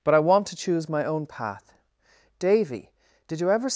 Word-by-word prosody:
But 150 - +3
I 155 - +9
want 190 +6 +5
to 180 - -8
choose 165 -1 -2
my 150 -1 -1
own 155 0 -3
path. 110 -8 -10 0.7
Davy, 205 +3 +1 0.4
did 160 -1 -7
you 175 +2 +2
ever? 230 +6 +1
165 Hz, 190 wpm, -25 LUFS, 155-195 Hz, 0.7 s, I